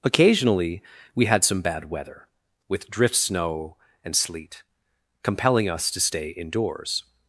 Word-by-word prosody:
Occasionally 110 Hz, -, +4 dB, 0.3 s
we 120 Hz, -, +3 dB
had 105 Hz, -5 st, +5 dB
some 95 Hz, -2 st, +4 dB
bad 85 Hz, -2 st, -5 dB
weather, 85 Hz, -, -11 dB, 0.4 s
with -, -, -6 dB
drift 120 Hz, +3 st, +2 dB
snow 80 Hz, -4 st, -1 dB, 0.3 s
and -, -, -3 dB
sleet, 80 Hz, -2 st, -2 dB, 0.6 s
compelling 110 Hz, +1 st, +1 dB
us 85 Hz, -2 st, -1 dB
to -, -, -6 dB
stay 75 Hz, -1 st, 0 dB
indoors. 85 Hz, +7 st, -5 dB
90 Hz, 130 wpm, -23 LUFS, 80-110 Hz, 0.6 s, had